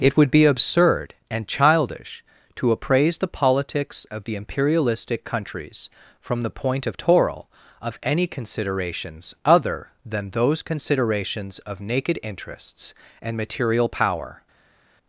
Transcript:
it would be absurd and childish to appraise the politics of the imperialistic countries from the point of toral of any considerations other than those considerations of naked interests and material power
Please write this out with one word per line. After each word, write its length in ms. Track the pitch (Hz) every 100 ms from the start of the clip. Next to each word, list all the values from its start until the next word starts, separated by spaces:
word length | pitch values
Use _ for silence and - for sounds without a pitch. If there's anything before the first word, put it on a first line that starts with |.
it 160 | 131 -
would 140 | 143
be 140 | 156
absurd 680 | 151 131 - - 175 82 73 - _
and 180 | 113 107
childish 760 | - 143 165 127 - - - _ _ _
to 160 | - 123
appraise 480 | 113 - 135 143 143
the 80 | 180
politics 760 | - 131 135 139 143 143 -
of 180 | - 107
the 100 | 104
imperialistic 920 | 104 104 - 143 165 131 110 - 117
countries 680 | - 117 101 90 76 - - _ - _
from 220 | - 120
the 80 | 117
point 380 | - 135 135 120
of 100 |
toral 540 | - - 175 98 76 - _ - _
of 160 | 117 -
any 240 | 127 151 180
considerations 1040 | - 117 - 98 95 87 85 87 80 - -
other 460 | - 170 104 78 - _
than 240 | 110 107 101
those 320 | 117 123 160
considerations 960 | - 156 - 135 113 104 98 110 98 -
of 160 | - 92
naked 380 | 101 127 151 160
interests 720 | 110 98 - - - - - - - -
and 160 | 113 113
material 500 | 110 - 120 113 117
power 540 | - 110 87 67 - _ _ _ _ _ _